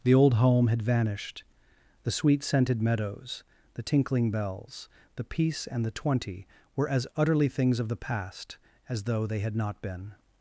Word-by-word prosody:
The 125 0 +6
old 135 -1 +8
home 125 +1 +5
had 115 0 +1
vanished, 110 -3 -1 0.6
the - - -2
sweet 145 -2 +3
scented 125 -5 +2
meadows, 115 +2 -2 0.3
the 120 - -9
tinkling 125 -3 +1
bells, 100 -3 -6 0.3
the - - -6
peace 160 -2 -2
and 120 -3 -3
the 110 - -3
twenty, 110 - -3 0.3
were 140 +2 0
as 130 -2 0
utterly 155 -2 +3
things 125 -2 +1
of 115 -2 -2
the 120 - -3
past 100 -7 -7 0.3
as 115 -5 -4
though 110 -1 -1
they 110 0 -3
had 110 +1 -4
not 105 -4 -4
been. 95 +1 -9
120 Hz, 175 wpm, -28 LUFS, 110-130 Hz, 0.6 s, old